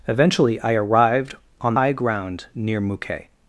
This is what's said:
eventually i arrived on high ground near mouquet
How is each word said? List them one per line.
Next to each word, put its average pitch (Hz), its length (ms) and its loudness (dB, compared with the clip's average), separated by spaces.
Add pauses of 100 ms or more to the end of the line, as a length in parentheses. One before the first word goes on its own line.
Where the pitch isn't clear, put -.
eventually 127 540 2
i 113 120 0
arrived 113 640 2 (240)
on 117 160 -2
high 131 200 2
ground 104 600 -4
near 110 280 -2
mouquet 98 480 -6 (180)